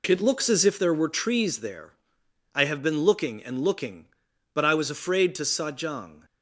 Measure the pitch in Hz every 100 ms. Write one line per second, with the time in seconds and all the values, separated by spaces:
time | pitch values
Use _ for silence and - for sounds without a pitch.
0 | - 185 214 269 - 196 190 - 175 156
1 | 156 - 226 240 208 117 107 87 80 _
2 | _ _ _ _ _ 139 143 147 151 151
3 | 170 - 143 107 123 127 165 190 127 87
4 | - _ _ _ _ 151 151 156 143 147
5 | 175 185 185 - 143 - 151 143 160 139
6 | 87 76 _ _